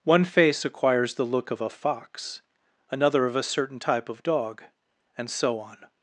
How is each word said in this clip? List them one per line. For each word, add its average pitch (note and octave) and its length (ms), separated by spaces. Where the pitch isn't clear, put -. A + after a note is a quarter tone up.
One F3 220
face D#3+ 400
acquires B2 480
the B2+ 140
look B2 240
of A#2 100
a A2+ 80
fox, - 720
another C#3 380
of B2 80
a C3 80
certain C3+ 340
type A#2+ 320
of A2+ 140
dog, A#2 400
and A#2+ 120
so A#2 300
on. G#2 160